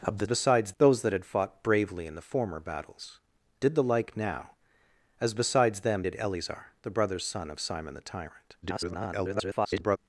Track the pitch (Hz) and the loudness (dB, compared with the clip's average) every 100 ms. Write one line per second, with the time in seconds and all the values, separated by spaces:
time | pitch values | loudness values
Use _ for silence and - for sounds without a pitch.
0 | - 104 101 120 - 120 101 - 143 120 | -4 -2 -2 2 4 4 2 6 6 6
1 | 110 98 - 104 95 _ - 104 98 90 | 2 -2 -2 -2 -2 _ 2 2 2 -4
2 | 80 80 - 139 110 80 80 76 - - | -8 -10 -4 -2 -2 -6 -8 -8 -8 -16
3 | - - _ _ _ _ 139 156 127 117 | -18 -20 _ _ _ _ 2 4 4 2
4 | 113 104 107 71 - _ _ _ _ _ | 0 -4 -2 -4 -8 _ _ _ _ _
5 | _ _ 117 107 120 135 120 98 113 101 | _ _ -2 0 2 4 4 2 0 0
6 | 90 - 107 90 - - - _ 117 101 | -2 -2 -4 -4 -6 -10 -14 _ -6 0
7 | 90 90 - 104 78 76 - 87 78 69 | 0 -2 -6 -8 -8 -8 -6 -6 -8 -12
8 | - 95 80 - _ - 85 90 87 87 | -12 -10 -10 -14 _ -12 -6 -4 -4 -4
9 | 110 104 92 98 95 98 107 - 104 98 | -4 -2 -2 -2 -2 -2 0 0 0 0